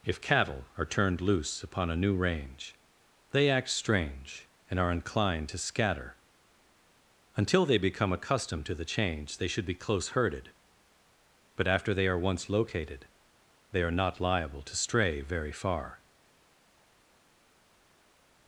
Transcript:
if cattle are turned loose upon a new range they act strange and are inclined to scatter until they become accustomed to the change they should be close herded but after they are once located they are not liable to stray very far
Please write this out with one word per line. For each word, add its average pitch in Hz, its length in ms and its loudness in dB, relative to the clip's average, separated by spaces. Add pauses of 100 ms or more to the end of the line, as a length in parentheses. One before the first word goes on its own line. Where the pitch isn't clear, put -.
if - 160 -2
cattle 76 440 2 (160)
are 82 60 2
turned 92 360 2
loose 90 420 2
upon 87 280 -2
a 82 40 0
new 95 200 2
range 78 600 -2 (560)
they 143 200 4
act 127 180 0
strange 73 800 0 (200)
and 92 80 0
are 90 140 4
inclined 85 580 0
to 90 100 -8
scatter 87 600 -2 (1200)
until 175 280 4
they 135 140 4
become 95 340 2
accustomed 90 560 -2
to 90 60 -4
the 82 160 -6
change 80 480 -2
they 95 100 -4
should 92 180 -4
be 85 100 -4
close - 340 -2
herded 92 420 -2 (1040)
but 90 120 0
after 95 260 2
they 95 140 2
are 90 100 2
once 90 300 0
located 95 600 -2 (640)
they 92 100 2
are 85 100 2
not 90 300 0
liable 82 400 0
to - 140 -12
stray 90 440 0
very 76 320 -4
far 85 500 -6 (2500)